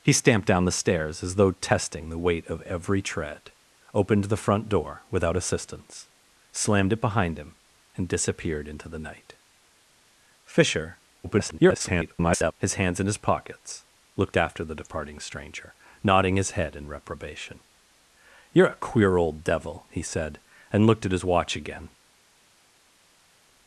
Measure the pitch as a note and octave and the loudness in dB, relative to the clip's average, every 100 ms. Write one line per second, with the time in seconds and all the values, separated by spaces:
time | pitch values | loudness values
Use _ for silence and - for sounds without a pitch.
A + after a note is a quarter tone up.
0 | - C3+ - A2+ - F#2 F2+ - - F2 | 4 4 4 4 4 4 4 0 0 0
1 | D#2 D#2 F2+ F#2+ G2 F#2 - F#2+ - D#2+ | -2 -6 -4 2 2 2 -2 0 -2 -8
2 | D#2 E2 F2 E2+ - - - F2+ D#2+ G2 | -8 -2 0 -2 -4 -10 -6 -8 -2 -2
3 | - - D2+ D2 - _ _ _ _ G#2+ | -2 -6 -8 -10 -18 _ _ _ _ -2
4 | G2 G#2 G2 G#2+ - G#2 A2 G2 D2 D2+ | 2 2 2 -2 2 0 2 -2 -2 -12
5 | - F#2 E2+ F2 - F2 - - - - | -6 -2 0 0 -2 -6 -6 -16 -18 -20
6 | - _ _ _ _ - - G#2 F#2+ A2 | -20 _ _ _ _ -4 2 2 2 0
7 | A#2 G2 F2 D2+ D2+ - _ _ _ - | 0 0 -2 -4 -12 -20 _ _ _ -8
8 | F2 F#2 - - F2+ D2+ D2 D2+ E2 D#2 | -4 -2 -2 -4 -6 -6 -8 -12 -12 -12
9 | D2+ D2+ - - _ _ _ _ _ _ | -12 -16 -20 -20 _ _ _ _ _ _
10 | _ _ _ _ - - D3+ E2 D#2+ - | _ _ _ _ -2 2 2 0 -6 -14
11 | _ _ F2 G#2 - D#2+ F#3 - - F2 | _ _ 0 0 0 4 4 4 0 -2
12 | E2 - E2+ F2 E2 - G2 - F#2 F2 | -2 0 0 2 0 0 -4 0 0 0
13 | G2 G#2 - D#2 - - - - _ _ | -2 -2 -2 -2 -4 -18 -16 -18 _ _
14 | _ - F#2+ F#2 D#2+ - D#2+ D2+ D2+ D#2+ | _ -4 0 2 0 -2 -8 -10 -10 -10
15 | D2 D2 - - D2 - - _ - - | -10 -12 -14 -12 -14 -16 -18 _ -20 -4
16 | G2+ F#2+ F#2 F#2+ F#2+ - D#2 D2 D2 C#2+ | 2 4 4 2 0 -2 -4 -6 -12 -14
17 | - C#2+ D2+ D2+ - - _ _ _ _ | -12 -12 -12 -12 -14 -18 _ _ _ _
18 | _ _ - - _ E3+ F3+ - - A#2 | _ _ -20 -20 _ 4 4 2 -2 4
19 | G2 F2+ E2+ D#2 E2+ E2 - D2+ - F#2+ | 6 6 2 -2 -2 -2 -2 -14 -10 -10
20 | E2 F2+ D#2 D2+ _ - - G#2 A2 A2 | -6 -4 -6 -8 _ -20 0 4 6 4
21 | G2+ F#2 F#2 F2 D#2+ - D2 D2 D#2+ _ | 0 0 2 0 0 -6 -8 -14 -18 _
22 | _ _ _ _ _ _ _ _ _ _ | _ _ _ _ _ _ _ _ _ _
23 | _ _ _ _ _ _ | _ _ _ _ _ _